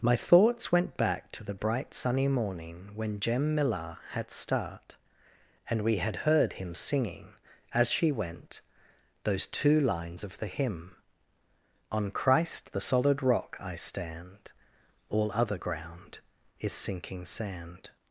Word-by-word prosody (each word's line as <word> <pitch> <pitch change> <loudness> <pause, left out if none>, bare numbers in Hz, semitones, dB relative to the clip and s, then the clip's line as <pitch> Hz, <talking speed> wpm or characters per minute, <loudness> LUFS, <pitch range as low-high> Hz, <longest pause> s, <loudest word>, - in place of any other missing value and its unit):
My 120 +1 +5
thoughts 225 - +5
went 175 +1 +2
back - - -1
to - - -8
the 100 - -6
bright 110 +7 -3
sunny 130 +2 +1
morning 95 -8 -3
when 105 -1 -4
Jem 125 +9 0
Millar 110 - -1
had - - -5
start, - - -3 0.7
and 115 -2 -1
we 110 -1 +2
had 105 +4 -2
heard 155 0 +3
him 90 -2 -8
singing, 120 +2 0 0.4
as 120 0 +3
she 165 -2 +3
went, 85 - -7 0.6
those 100 -2 0
two 150 +1 +3
lines 85 - -2
of 95 - -10
the 110 - -5
hymn, 95 - -4 1.0
'On 105 -2 -2
Christ, 140 +9 +2
the 100 - -3
solid 135 +6 +3
Rock, 125 -3 +1
I - - -7
stand, 90 +4 -3 0.6
All 105 -1 0
other 110 -3 0
ground 85 -1 -8 0.4
is - - +2
sinking 90 -1 +1
sand.' 90 -3 -1
110 Hz, 140 wpm, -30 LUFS, 90-130 Hz, 1.0 s, My